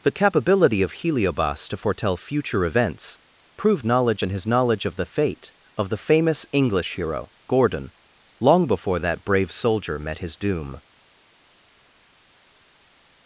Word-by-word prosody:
The - - +3
capability 185 - +3
of 95 - -3
Heliobas 120 - 0
to - - -6
foretell 90 - -2
future 125 -5 -2
events 85 - 0 0.4
proved 205 - +1
knowledge 120 -2 +2
in 95 - -3
his 100 +1 -4
knowledge 120 -2 +2
of - - -5
the - - -3
fate - - -3 0.2
of 105 -2 -1
the 105 -2 -5
famous 160 -1 +3
English 135 -3 +1
hero, - - -5 0.2
Gordon, 65 -2 +1 0.5
long 165 +9 +6
before 90 - -1
that 85 -2 -3
brave 95 -3 +1
soldier 110 -10 0
met 80 +1 -7
his 85 -3 -6
doom. 80 -10 -5
110 Hz, 135 wpm, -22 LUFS, 90-145 Hz, 0.5 s, long